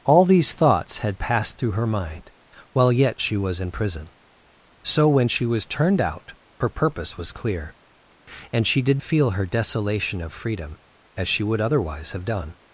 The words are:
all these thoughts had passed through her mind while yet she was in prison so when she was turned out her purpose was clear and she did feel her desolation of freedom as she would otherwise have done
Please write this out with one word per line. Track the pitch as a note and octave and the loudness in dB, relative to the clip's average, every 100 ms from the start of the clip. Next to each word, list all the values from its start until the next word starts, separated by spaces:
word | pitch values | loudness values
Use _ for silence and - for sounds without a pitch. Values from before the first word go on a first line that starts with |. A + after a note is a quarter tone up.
all | - D#3+ | 6 6
these | F#3 F#3+ C#3+ | 8 6 4
thoughts | - D#3 F#2 - - | 4 4 4 0 -4
had | G#2+ G2 | -4 -4
passed | - A#2 - - | -2 -2 -2 -4
through | A#2+ | -2
her | G2 A#2 | 0 -2
mind | G#2+ E2 D#2+ - _ _ - - | -2 -4 -10 -16 _ _ -20 -4
while | C3 B2+ | 2 4
yet | B2 C3 - | 4 2 0
she | - G#2 | -4 -2
was | F#2+ F2 | -2 -2
in | F2+ | -4
prison | - G#2+ D#2+ D#2 _ _ _ _ _ _ _ | -2 -4 -4 -10 _ _ _ _ _ _ _
so | - - D3+ | -2 2 4
when | C#3 A#2+ | 4 2
she | - | 0
was | A#2+ A#2 | 0 0
turned | - - E3 G3 | -2 0 2 2
out | F#2 - - - _ _ | 0 -4 -18 -20 _ _
her | B2+ | -4
purpose | - D#3 D3+ D#2+ - | 0 -2 0 -6 -4
was | E2+ | -8
clear | - A#2 F2+ D#2 - _ _ _ _ - - - | -4 -4 -4 -6 -14 _ _ _ _ -20 -20 -4
and | A#2+ A2 | -2 2
she | C#3 | 2
did | C3 C#3 | 2 0
feel | - D#3 C3 | 0 2 2
her | F#2+ | 0
desolation | F#2+ A#2 G#2+ A2+ G#2 G#2 - F#2 | -2 -2 -2 -2 -2 -2 -4 -6
of | E2 | -8
freedom | - A#2 G#2 D#2+ D#2+ _ _ _ - | -8 -6 -6 -8 -14 _ _ _ -6
as | F#2 | -4
she | - | -2
would | G#2 A2 | 0 0
otherwise | A2 D3 E2 D2+ D#2 | 0 0 -2 -6 -6
have | F#2+ | -6
done | F#2+ G#2+ D#2 - _ | -4 -6 -6 -14 _